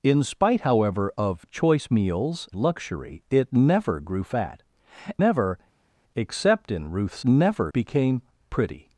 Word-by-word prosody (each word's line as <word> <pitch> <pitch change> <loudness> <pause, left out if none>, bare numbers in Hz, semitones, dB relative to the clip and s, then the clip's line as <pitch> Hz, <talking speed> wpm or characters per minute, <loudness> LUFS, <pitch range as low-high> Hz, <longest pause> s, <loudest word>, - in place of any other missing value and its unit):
In 140 +1 +5
spite, 210 - +2
however, 105 - +1
of 95 -5 -3
choice 155 -4 +1
meals 115 - -1
luxury 155 - -4
it 135 -1 +2
never 140 - +3
grew 95 +5 -5
fat, - - -5 0.6
never, 185 - +2 0.6
except 205 - +1
in 75 -2 -6
Ruth's 100 +6 -5
never, 160 - +3
became 130 0 0 0.3
pretty. - - -3
130 Hz, 120 wpm, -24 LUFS, 100-165 Hz, 0.6 s, In